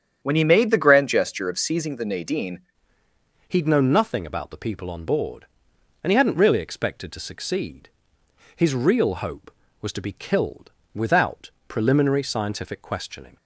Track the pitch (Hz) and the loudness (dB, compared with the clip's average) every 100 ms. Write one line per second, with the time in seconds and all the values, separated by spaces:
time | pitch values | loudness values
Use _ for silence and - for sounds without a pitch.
0 | _ _ 139 156 156 180 233 214 147 143 | _ _ -2 2 4 4 4 4 8 6
1 | 139 110 90 - 92 90 - 165 151 123 | 6 0 0 -4 -6 -4 -4 -4 -4 -6
2 | 107 95 85 151 92 87 _ _ _ _ | -6 -6 -4 -4 -4 -10 _ _ _ _
3 | _ _ _ _ _ 180 151 147 131 170 | _ _ _ _ _ -2 2 2 4 2
4 | 220 110 82 - - - 113 95 90 85 | 2 -4 -6 -8 -10 -8 -8 -6 -8 -8
5 | 82 151 82 58 _ _ _ _ _ _ | -4 -4 -4 -10 _ _ _ _ _ _
6 | - 214 262 143 202 117 82 - 107 - | 0 2 2 4 4 2 -2 -6 -6 -6
7 | 90 - - 78 - 190 98 67 - _ | -14 -12 -14 -12 -6 -6 -6 -12 -20 _
8 | _ _ _ _ _ - 165 131 135 240 | _ _ _ _ _ 0 0 2 2 2
9 | 127 90 92 71 - _ _ _ 104 - | 0 -2 -8 -10 -16 _ _ _ -8 -6
10 | 101 - - 196 101 - - _ _ 98 | -8 -10 -2 0 -2 -8 -20 _ _ -6
11 | 110 220 110 - - _ _ - 113 147 | 2 2 2 -4 -20 _ _ 0 2 4
12 | 143 139 135 117 104 101 90 101 - 95 | 2 0 -2 -4 -4 -6 -10 -12 -8 -8
13 | - - 64 _ | -8 -16 -18 _